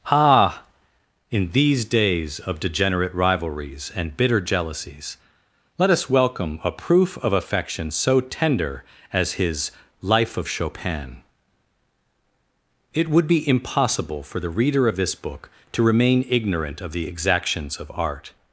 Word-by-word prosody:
Ah! 145 Hz, -1 st, +5 dB, 0.7 s
in 95 Hz, -6 st, -1 dB
these 140 Hz, -3 st, +3 dB
days 90 Hz, -9 st, +1 dB
of 95 Hz, -4 st, -6 dB
degenerate 90 Hz, +1 st, 0 dB
rivalries 80 Hz, -6 st, -2 dB
and 80 Hz, -4 st, -5 dB
bitter 120 Hz, -4 st, +3 dB
jealousies, 80 Hz, -5 st, -4 dB, 0.6 s
let 190 Hz, +2 st, +4 dB
us 170 Hz, -, +2 dB
welcome 125 Hz, -12 st, +1 dB
a 90 Hz, -, 0 dB
proof 180 Hz, -, +2 dB
of 115 Hz, -, -1 dB
affection 85 Hz, -3 st, -2 dB
so 130 Hz, +12 st, +3 dB
tender 125 Hz, -, -2 dB, 0.3 s
as 90 Hz, -1 st, +1 dB
his 80 Hz, -5 st, -1 dB, 0.3 s
"Life 110 Hz, +4 st, +2 dB
of -, -, -4 dB
Chopin"! 75 Hz, -8 st, -5 dB, 1.7 s
It 165 Hz, +1 st, +1 dB
would 160 Hz, +1 st, +4 dB
be 155 Hz, -2 st, +2 dB
impossible 125 Hz, -, 0 dB
for 75 Hz, +5 st, -7 dB
the 85 Hz, -1 st, -5 dB
reader 125 Hz, -, +2 dB
of 115 Hz, -, +2 dB
this 95 Hz, -1 st, -1 dB
book -, -, -11 dB, 0.2 s
to 115 Hz, -, +1 dB
remain 125 Hz, +3 st, +4 dB
ignorant 85 Hz, -, -1 dB
of 90 Hz, -4 st, -9 dB
the 85 Hz, -1 st, -4 dB
exactions 85 Hz, -4 st, -1 dB
of -, -, -12 dB
art. -, -, -5 dB
95 Hz, 135 wpm, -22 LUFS, 80-125 Hz, 1.7 s, Ah